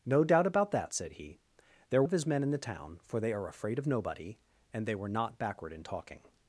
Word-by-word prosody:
"No 140 +5 +6
doubt 165 +3 +7
about 205 +1 +3
that," - - -1
said - - -3
he; 75 +1 -15 0.5
"there 130 +1 +6
of 135 - +2
his 170 -5 +2
men 145 -3 +2
in 140 - +1
the 145 - +1
town 80 - -10
for 115 - -3
they 110 0 0
are 100 - -4
afraid 110 +4 -5
of 145 - -2
nobody 130 -7 -3 0.3
and 110 0 -4
they 110 - -1
were 100 +1 -6
not 115 +2 -2
backward 100 -7 -5
in 80 0 -13
talking." - - -10
115 Hz, 240 wpm, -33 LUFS, 100-145 Hz, 0.5 s, doubt